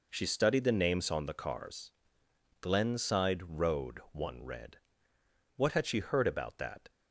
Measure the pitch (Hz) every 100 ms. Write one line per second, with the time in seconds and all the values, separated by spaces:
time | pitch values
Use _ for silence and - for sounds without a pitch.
0 | _ - 98 - 110 131 123 110 87 90
1 | - 78 71 - 73 60 - - - _
2 | _ _ _ _ _ _ 90 98 113 120
3 | - 101 95 92 87 78 82 73 64 60
4 | - 76 71 62 62 60 57 - _ _
5 | _ _ _ _ _ - 143 170 - 113
6 | - 139 110 76 58 - 62 - - _
7 | _